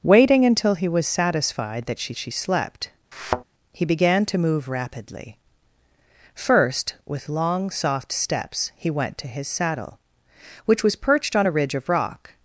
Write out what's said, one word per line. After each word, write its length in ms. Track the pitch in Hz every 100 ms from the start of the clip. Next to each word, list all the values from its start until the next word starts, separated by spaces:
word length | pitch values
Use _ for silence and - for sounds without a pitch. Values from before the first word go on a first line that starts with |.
Waiting 420 | 156 208 262 269
until 280 | 254 226 214
he 140 | 180 180
was 200 | 170 160
satisfied 760 | - 175 156 - - 107 113
that 140 | 117 117
she 160 | - 120
she 160 | -
slept, 580 | - - 180 - _ - _ _ - - - - _ _
he 140 | - 160
began 400 | 165 175 190 208
to 120 | 185
move 300 | 165 156 131
rapidly. 680 | 127 123 123 104 - - - _ _ _ _ _ _ _ _ - -
First, 600 | - 240 127 - - - -
with 240 | 143 -
long, 400 | 151 165 180 190
soft 420 | - 151 135 -
steps 600 | - - 139 - - - _
he 140 | 170
went 260 | 147 131 -
to 100 | 123
his 200 | 127 143
saddle, 500 | - 170 147 98 - _ _ _ _ - - -
which 180 | 220
was 100 | 214
perched 440 | - - 294 - 214
on 100 | 196
a 60 |
ridge 240 | 151 143 139
of 120 | -
rock. 440 | 175 104 - - _